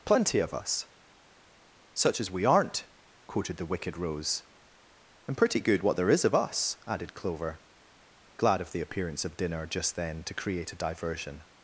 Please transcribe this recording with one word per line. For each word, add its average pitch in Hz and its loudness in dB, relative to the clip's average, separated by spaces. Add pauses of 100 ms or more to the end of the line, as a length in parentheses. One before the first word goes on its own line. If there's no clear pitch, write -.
"'Plenty 233 4
of 85 0
us - -4 (1040)
such - 2
as 95 -2
we 92 0
aren't'" 135 4 (420)
quoted 90 -4
the 87 -4
wicked 82 -4
Rose. 78 -4 (840)
"And 135 -6
pretty 233 4
good 98 4
what 95 4
there 90 2
is 170 6
of 104 4
us," - 0
added 90 -6
Clover, 80 -4 (800)
glad 98 4
of 85 -8
the 87 -2
appearance 80 -4
of 85 -6
dinner 82 -2
just - -4
then 80 -4
to - -10
create 87 -4
a - -14
diversion. 80 -6 (200)